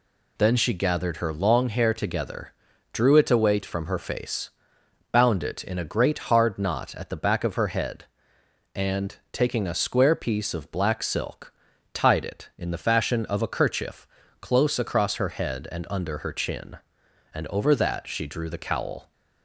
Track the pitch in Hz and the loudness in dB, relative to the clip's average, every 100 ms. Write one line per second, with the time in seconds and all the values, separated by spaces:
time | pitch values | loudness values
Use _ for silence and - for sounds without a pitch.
0 | _ _ _ - 107 120 - 95 92 87 | _ _ _ 2 2 4 0 0 0 0
1 | 87 82 82 78 101 120 127 107 117 113 | -2 -2 -4 0 4 4 2 2 0 0
2 | 101 80 71 - - _ _ _ _ - | -2 -4 -4 -8 -14 _ _ _ _ 2
3 | 123 147 143 120 107 104 - 87 82 92 | 6 6 6 4 4 2 0 -6 -2 -4
4 | - 73 - - - _ _ _ _ _ | -4 -8 -6 -10 -10 _ _ _ _ _
5 | _ 120 123 98 69 - - 90 82 107 | _ 4 4 4 -2 -6 -6 -6 -4 2
6 | 135 147 - 117 113 101 95 71 - - | 2 0 2 4 4 2 -2 -2 -6 -10
7 | 87 85 98 110 110 107 101 101 65 50 | -8 -2 0 0 0 0 -2 0 -4 -6
8 | - _ _ _ _ _ _ - 98 98 | -18 _ _ _ _ _ _ -4 -2 0
9 | 98 - _ - 123 120 92 82 - 123 | -4 -8 _ -2 0 0 -2 -2 -2 4
10 | 139 160 - 107 - 85 76 87 101 113 | 4 2 0 -2 -2 -6 -6 0 0 0
11 | - 87 64 - - _ _ _ _ - | -2 -4 -4 -10 -20 _ _ _ _ 2
12 | 131 92 - - - - 87 85 - 113 | 4 4 0 -12 -20 -8 -6 -2 2 2
13 | - 117 113 101 110 - 131 - - - | 2 -2 0 -2 -2 0 0 0 -8 -10
14 | _ _ _ _ - 127 147 - 113 113 | _ _ _ _ 0 2 2 0 0 0
15 | 101 - 92 - 82 65 80 85 82 95 | 0 -2 -4 -2 -4 -4 -6 -8 -4 -4
16 | 82 76 - - - 73 50 - _ _ | -4 -4 -6 -6 -4 -6 -8 -16 _ _
17 | _ _ _ 80 80 101 127 131 85 55 | _ _ _ -10 -4 0 2 2 2 -2
18 | - - 73 82 82 80 - 73 52 52 | -8 -8 -8 -6 -6 -8 -4 -4 -4 -10
19 | - _ _ _ | -14 _ _ _